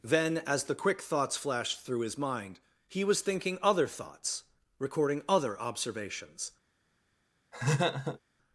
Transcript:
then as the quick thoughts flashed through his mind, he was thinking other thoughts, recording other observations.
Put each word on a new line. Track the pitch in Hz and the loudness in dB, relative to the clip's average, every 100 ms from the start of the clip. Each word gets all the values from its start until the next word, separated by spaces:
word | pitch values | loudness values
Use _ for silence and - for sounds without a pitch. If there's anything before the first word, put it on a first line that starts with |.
then | 113 160 160 160 | 4 2 4 -2
as | 139 139 | 0 -2
the | - | 0
quick | 139 196 190 | 0 0 0
thoughts | - 156 131 - | -2 0 0 -2
flashed | 143 120 117 - | -2 -2 -2 -6
through | - 120 | -4 -2
his | 113 104 | -2 -2
mind, | 139 123 98 90 _ _ _ | -4 -4 -6 -14 _ _ _
he | 185 | -2
was | 196 202 | 2 2
thinking | - 190 190 185 | 2 -2 -2 2
other | 196 185 139 | 4 4 2
thoughts, | - 85 71 - - _ _ _ _ | -2 -12 -8 -6 -6 _ _ _ _
recording | 135 160 143 143 - | -4 2 2 0 4
other | 196 131 101 | 4 4 -2
observations. | 117 107 120 107 101 - 76 78 - _ _ _ _ _ _ _ _ _ _ - 123 147 175 139 151 - _ _ _ | -4 -4 -4 -4 -6 -8 -12 -10 -10 _ _ _ _ _ _ _ _ _ _ -2 2 4 4 2 -4 -8 _ _ _